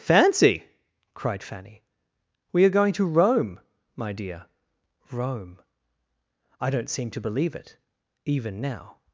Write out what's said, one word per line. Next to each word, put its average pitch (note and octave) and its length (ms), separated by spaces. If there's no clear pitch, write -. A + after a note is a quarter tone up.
"Fancy!" F3 600
cried G2+ 300
Fanny, G2+ 400
"we F3+ 140
are G3 60
going G3+ 200
to G3 140
Rome, E3 540
my A2 160
dear! F#2 360
Rome! A#2+ 500
I B2+ 120
don't C3 180
seem A#2+ 220
to A2+ 100
believe A2+ 340
it, - 220
even A2+ 380
now." B2+ 380